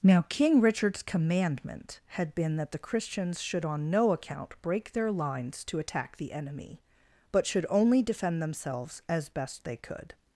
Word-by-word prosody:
Now 185 -4 +9
King 295 -2 +6
Richard's 215 -3 +3
commandment 170 -5 -1
had 170 -4 -4
been 160 -2 0
that 150 -2 -4
the 155 - -6
Christians 190 -5 -3
should 175 -2 -2
on 150 0 -2
no 215 +1 +5
account 165 - -8
break 185 +6 -2
their 225 -2 +1
lines 140 -7 -4
to 170 - -4
attack 155 - -4
the 140 -5 -8
enemy, 145 -2 -10 0.5
but - - +4
should 190 -4 0
only 230 +6 +6
defend 185 -8 -1
themselves 150 -3 -6
as 165 -3 -2
best 135 -3 -7
they 120 - -7
could. - - -13
170 Hz, 170 wpm, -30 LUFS, 150-200 Hz, 0.5 s, Now